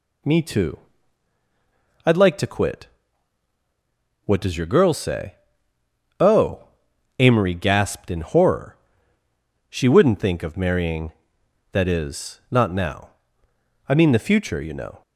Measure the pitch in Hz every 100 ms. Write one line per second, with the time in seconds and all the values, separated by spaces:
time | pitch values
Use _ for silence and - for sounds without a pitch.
0 | _ _ 139 165 151 117 82 - _ _
1 | _ _ _ _ _ _ _ _ _ _
2 | - 170 196 - - - 80 - - _
3 | _ _ _ _ _ _ _ _ _ _
4 | _ _ - 98 98 82 82 131 190 143
5 | - 58 - _ _ _ _ _ _ _
6 | _ _ 180 208 90 - _ _ _ _
7 | _ - 127 113 95 87 98 101 101 -
8 | - 85 78 160 175 71 87 _ _ _
9 | _ _ _ _ _ _ _ - 127 180
10 | 151 101 101 85 82 85 90 90 85 80
11 | 80 _ _ _ _ _ _ 101 90 85
12 | 73 71 - - _ 123 107 95 85 -
13 | - _ _ _ _ _ _ _ - 143
14 | 165 117 - 214 - 78 76 69 50 50
15 | _